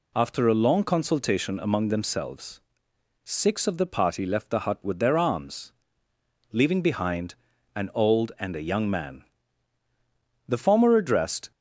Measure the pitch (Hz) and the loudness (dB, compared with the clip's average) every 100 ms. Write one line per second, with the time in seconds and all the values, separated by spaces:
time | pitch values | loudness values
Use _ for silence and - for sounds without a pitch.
0 | _ 113 117 - 117 110 117 180 196 170 | _ -2 -2 2 2 4 4 2 0 -2
1 | 156 156 127 98 - 95 104 104 110 107 | 0 -2 0 -2 -2 -6 -2 0 0 -2
2 | 104 95 67 67 - - _ _ _ _ | -2 -4 -6 -10 -16 -18 _ _ _ _
3 | _ _ - - 202 214 - 170 185 - | _ _ -8 0 0 0 -4 -2 -4 2
4 | 90 - 92 104 - 110 104 104 101 90 | 0 2 -2 -2 -2 -4 -2 -4 -4 0
5 | 117 160 170 87 69 - - _ _ _ | 0 2 0 -2 -8 -14 -16 _ _ _
6 | _ _ _ _ _ 110 147 185 170 - | _ _ _ _ _ 0 2 2 0 -2
7 | 90 87 87 - _ _ _ 104 98 113 | -4 -4 -6 -14 _ _ _ -8 -6 0
8 | 110 113 113 - 95 78 78 101 104 92 | 4 4 0 -6 -8 -6 -4 -2 0 -2
9 | 71 65 _ _ _ _ _ _ _ _ | -6 -14 _ _ _ _ _ _ _ _
10 | _ _ _ _ - 120 - 220 233 226 | _ _ _ _ -6 0 4 4 6 4
11 | 160 101 82 - - _ | 4 2 2 -4 -8 _